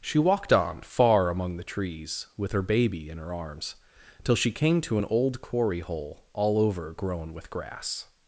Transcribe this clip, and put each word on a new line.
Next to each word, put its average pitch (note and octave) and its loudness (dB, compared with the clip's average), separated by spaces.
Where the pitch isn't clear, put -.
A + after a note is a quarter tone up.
She - -2
walked F3+ 2
on F2 4
far G#2+ 4
among F2+ -2
the F2 -10
trees, E2 -6
with G2 -4
her G2 2
baby F#2+ 0
in D#2+ -10
her E2 -8
arms, D#2+ -10
till B2 4
she A#2 0
came D#3+ 2
to A2+ 0
an G#2 2
old B2+ 0
quarry A2 0
hole D#2 -8
all G#2+ 2
over F#2 2
grown E2 -4
with E2 -12
grass. - -8